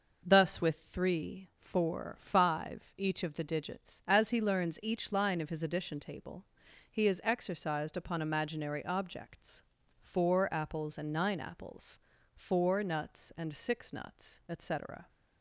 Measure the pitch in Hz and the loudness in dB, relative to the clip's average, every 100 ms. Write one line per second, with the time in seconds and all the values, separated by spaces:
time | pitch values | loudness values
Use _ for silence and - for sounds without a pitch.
0 | _ _ 175 196 185 - 165 156 - 180 | _ _ 6 8 8 4 0 0 -10 0
1 | 185 170 175 190 190 _ - 185 165 - | 2 2 -2 -8 -16 _ -2 0 2 0
2 | - - - 196 180 160 - - - - | -6 -12 2 6 6 2 -4 -10 -14 -2
3 | 196 185 165 147 156 160 - - - - | -2 0 -4 -4 -2 -2 -2 -12 -14 -14
4 | - 202 226 240 208 190 170 160 220 226 | 4 4 4 2 2 2 0 -2 -4 -4
5 | - 196 202 175 151 160 160 175 - 147 | 0 0 2 0 -2 -4 -2 -2 -2 -8
6 | - - - 175 - _ - - - - | -8 -10 -10 -14 -16 _ -20 -20 -8 2
7 | 214 185 214 240 - 170 160 147 151 180 | 4 4 0 -2 -4 -4 -2 -2 -2 -6
8 | - 170 156 156 156 156 147 147 - 185 | -4 -2 0 0 -2 -4 -4 -4 -2 -2
9 | 185 - - - - - _ _ _ _ | -4 -10 -14 -18 -18 -18 _ _ _ _
10 | - 185 175 180 196 160 156 156 151 156 | -4 2 4 4 4 0 -2 -4 -4 -4
11 | 151 156 190 180 - - - - - - | -2 0 0 0 -6 -10 -12 -10 -12 -12
12 | _ _ _ - - 180 175 196 202 160 | _ _ _ -20 0 2 4 2 0 -2
13 | 156 - - - 160 151 - 240 - - | -4 -10 -12 -6 -4 -4 -2 -2 -4 -10
14 | - _ - - - 170 - 156 - - | -10 _ -16 -14 -10 -10 -4 -4 -4 -12
15 | - _ _ _ | -16 _ _ _